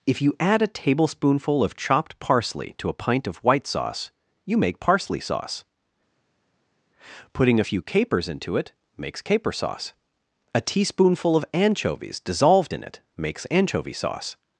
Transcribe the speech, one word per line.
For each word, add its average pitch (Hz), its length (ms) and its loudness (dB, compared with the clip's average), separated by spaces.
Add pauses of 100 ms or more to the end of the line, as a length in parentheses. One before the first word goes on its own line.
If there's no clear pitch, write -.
If 131 120 0
you 143 200 2
add 214 240 2
a - 180 -6
tablespoonful 143 800 2
of 92 120 -2
chopped - 440 -2
parsley - 600 -2
to 92 100 -2
a 80 40 -4
pint 127 340 -2
of 90 100 -6
white 127 300 2
sauce, 58 420 -6 (360)
you 214 120 -2
make 92 220 0
parsley - 400 0
sauce. - 440 -6 (1700)
Putting 123 280 4
a 104 40 4
few 95 180 -2
capers 113 460 -2
into 87 300 -6
it, - 160 -6 (240)
makes 73 240 -10
caper 208 300 -2
sauce. - 420 -8 (600)
A 123 80 2
teaspoonful 180 760 2
of 147 180 2
anchovies 127 680 -2
dissolved 147 540 2
in - 120 -6
it - 160 -16 (180)
makes 78 280 -6
anchovy 120 480 0
sauce. - 420 -6 (240)